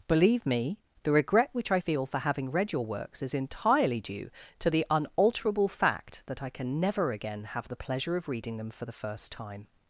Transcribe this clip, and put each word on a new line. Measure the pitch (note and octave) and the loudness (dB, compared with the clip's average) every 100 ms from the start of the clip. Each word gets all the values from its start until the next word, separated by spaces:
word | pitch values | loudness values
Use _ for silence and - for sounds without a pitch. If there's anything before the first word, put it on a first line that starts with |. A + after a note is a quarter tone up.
| - | 2
Believe | D#3+ F#3+ A#3+ | 6 6 4
me, | C#3+ A#2+ B2 G3+ _ _ | 2 0 0 -6 _ _
the | - | 2
regret | D3+ D3 G#3+ C#4 | 4 6 4 4
which | B3 - | -2 0
I | F#3 | 0
feel | E3+ D3 C3 | 2 -2 0
for | C#3 | -2
having | D3 C#3 C3 | 0 -2 0
read | D#3 G#3 | 0 0
your | C#3 A2 | -2 -2
works | G2+ - - | -4 -6 -6
is | C3 | -4
entirely | C#3 C3+ - G#3+ C#4+ F#3 A#2+ | -4 -4 0 4 4 4 0
due | G2+ G2+ - - - _ | -4 -8 -10 -14 -20 _
to | E3+ | 2
the | D#3+ - | 2 2
unalterable | D#3 D3+ - G#3 - A3 G#3 G3+ | 0 0 4 4 4 -2 2 0
fact | - F3 F#2+ - - - | 2 0 0 -10 -14 -10
that | C3 | -8
I | C3 | -6
can | - B2+ D3 | -6 -4 0
never | F#3 - D#3 | 0 0 -2
again | G#2+ G#2+ G#2+ G#2 | -2 -6 -8 -8
have | B2 - | -8 -8
the | A#2+ | -10
pleasure | - C3 E3 F3 | -4 -4 -2 -4
of | E3 | -4
reading | A#2 A#2 A2 | -6 -4 -6
them | A2 | -8
for | - A#2 | -8 -12
the | |
first | - G#2+ G#2+ - | -8 -8 -4 -6
time. | - A2 G2+ G#2 _ | -6 -10 -12 -14 _